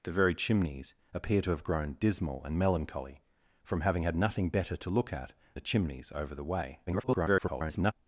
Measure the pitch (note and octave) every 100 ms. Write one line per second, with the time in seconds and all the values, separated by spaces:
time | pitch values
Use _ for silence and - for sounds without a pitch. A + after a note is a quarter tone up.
0 | - E2+ F#2 E2+ - G#2+ E2 C2+ - _
1 | _ F2 - G2+ F#2 E2 - D#2+ D2+ C#2
2 | G#2+ G2+ D#2+ C2+ C#2 D#2+ F#2+ F2 D2+ C#2+
3 | C2+ C#2 _ _ _ _ - F2 F#2 F2
4 | E2 E2 G#2+ G#2 F2+ G2+ F2+ D#2+ - G#2
5 | A#2 C#2 C2 _ _ - - A2 E2 C2
6 | - D2 C#2+ C#2+ D2 F2+ C2+ C2+ - F#2+
7 | - B2+ E2 F#2+ F2 C2 D#2 E2+ F#2+ -